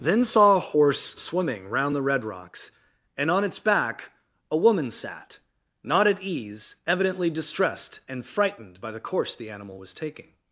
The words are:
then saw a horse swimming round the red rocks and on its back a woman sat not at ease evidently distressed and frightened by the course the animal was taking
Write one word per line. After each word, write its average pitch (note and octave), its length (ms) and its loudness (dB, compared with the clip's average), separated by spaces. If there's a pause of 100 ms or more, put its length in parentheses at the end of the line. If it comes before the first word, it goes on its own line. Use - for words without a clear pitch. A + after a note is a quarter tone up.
then F#3+ 220 2
saw G#3 340 8
a F3 40 2
horse D3 600 2
swimming C3 460 -2
round C3+ 280 0
the C#3+ 80 -2
red C3+ 220 0
rocks F#2 480 -12 (460)
and D3 120 -2
on F#3+ 140 2
its G3+ 160 -4
back D3 540 0 (360)
a D#3 60 -2
woman E3+ 360 4
sat F2 480 -6 (440)
not F3 240 4
at F#3+ 160 2
ease A2+ 540 -8 (100)
evidently F3+ 420 0
distressed D#3 800 -2
and B2+ 180 -8
frightened A#2 540 -4
by A2 140 -10
the G#2+ 80 -10
course - 340 -2
the G#2+ 160 -12
animal G2+ 260 -12
was F#2+ 200 -14
taking - 380 -12 (180)